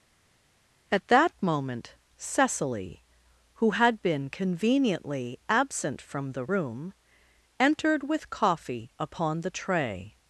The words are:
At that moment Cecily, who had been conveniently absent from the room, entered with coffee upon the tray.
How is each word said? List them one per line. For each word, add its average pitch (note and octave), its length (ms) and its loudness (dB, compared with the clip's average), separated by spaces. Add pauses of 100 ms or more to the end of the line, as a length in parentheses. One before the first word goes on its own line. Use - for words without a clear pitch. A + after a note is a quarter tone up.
(920)
At G3+ 180 0
that D4 340 6
moment C3+ 540 -2 (200)
Cecily, B2+ 880 -2 (500)
who A3+ 180 2
had A#3 280 4
been C#3 300 -2
conveniently F3+ 1160 0
absent G#3+ 540 0
from C#3 320 -8
the B2+ 140 -6
room, D3+ 500 -4 (680)
entered D4 480 2
with D#4 220 -4
coffee C3+ 680 -2
upon D#3+ 400 -2
the F3+ 100 -4
tray. A2+ 680 -4 (140)